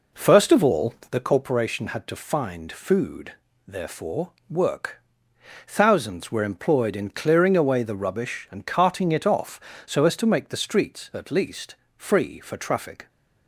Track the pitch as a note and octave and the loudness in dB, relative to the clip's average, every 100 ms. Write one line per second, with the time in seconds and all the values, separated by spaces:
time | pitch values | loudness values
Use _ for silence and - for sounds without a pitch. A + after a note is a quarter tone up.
0 | _ - - G3 - D4+ D3 D#2+ A#2 - | _ -2 6 6 8 4 4 2 -2 -6
1 | - B2 - C#3 C3 A#2+ A2+ - G#2 A2 | -8 -6 0 0 0 -2 -2 -4 -6 -8
2 | - - - D#3 A2 E2+ D#2+ - - F#3+ | -10 -14 -4 -4 -4 -10 -14 -14 0 0
3 | G#2 D2 - - _ _ - F#2+ E2 - | 0 -8 -16 -20 _ _ -14 -10 -10 -10
4 | E2 G#2+ F3+ _ _ D#3 D#3 C#2 - - | -8 -6 -8 _ _ -2 -2 -2 -12 -16
5 | _ _ _ _ - - - - G#3+ F#3+ | _ _ _ _ -20 -20 -8 2 4 4
6 | G#2+ F2 - A2+ G#2 F#2+ - C#3+ A2 G2 | 0 -10 -6 -2 -2 -2 2 2 2 -2
7 | G2+ - D3+ E3 F#3 F#3 C#3 C3 A2+ G2+ | -8 -4 2 4 4 4 2 0 -2 -4
8 | G2 G2 B2 - - G2 - - F3+ - | -4 -4 -8 -10 -12 -14 -6 2 2 2
9 | F3+ D#3 G3+ F#3+ - - - - - C#3+ | 0 0 0 -2 -4 -16 -20 -20 -4 2
10 | D#3 - A3+ E3 - - - G#3+ - - | 2 2 0 0 -2 -10 -2 0 -2 -8
11 | - G2 - D3+ - - - - _ _ | -14 -14 -4 -2 -2 -10 -16 -20 _ _
12 | - G3 - - - G2+ - B2+ - - | 0 0 0 -8 -12 -12 -4 -4 -4 -18
13 | - _ _ _ | -20 _ _ _